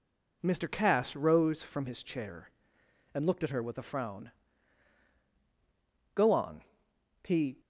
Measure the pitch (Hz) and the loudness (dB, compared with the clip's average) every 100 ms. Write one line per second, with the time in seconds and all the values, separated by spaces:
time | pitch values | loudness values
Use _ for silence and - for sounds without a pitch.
0 | _ _ _ _ 175 175 160 - 208 135 | _ _ _ _ -2 -2 -4 0 2 2
1 | 123 147 156 165 160 156 - 147 131 120 | 0 0 4 6 4 0 -6 -6 -6 -8
2 | - 127 104 87 - _ _ _ _ _ | -8 -8 -8 -12 -18 _ _ _ _ _
3 | _ 139 156 180 160 131 117 117 - 143 | _ -2 0 0 -2 -2 -4 -8 -6 -4
4 | 117 98 - _ _ _ _ _ _ _ | -4 -8 -14 _ _ _ _ _ _ _
5 | _ _ _ _ _ _ _ _ _ _ | _ _ _ _ _ _ _ _ _ _
6 | _ - 220 151 101 76 - _ _ _ | _ 2 4 4 0 -12 -20 _ _ _
7 | _ _ - 170 143 127 | _ _ 0 0 0 -4